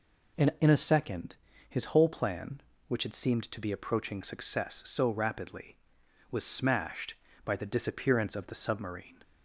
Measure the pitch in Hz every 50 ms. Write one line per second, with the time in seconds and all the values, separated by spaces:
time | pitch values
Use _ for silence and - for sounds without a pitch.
0 | _ _ _ _ _ _ _ - 147 139 - - 160 151 151 143 - - 156 147
1 | - - 98 85 - - - _ _ _ _ - - _ - 127 - - - 151
2 | 165 160 - - - 104 90 82 - - 139 - - _ _ _ _ - 123 113
3 | - 113 - - - 131 120 117 110 - - 117 107 107 101 - - - 117 110
4 | - - 107 98 95 - - - - - - 117 101 - - - - - - -
5 | 131 120 107 107 107 110 110 - 92 - - - - - - _ _ _ _ _
6 | _ _ _ _ - _ - 110 - - - - 131 131 127 104 80 80 - -
7 | - - - _ _ - - - - - 104 95 107 101 - 120 - 113 - -
8 | - 135 127 117 107 92 - 104 95 - - - - - 110 98 101 90 87 90
9 | - - - - - _ _ _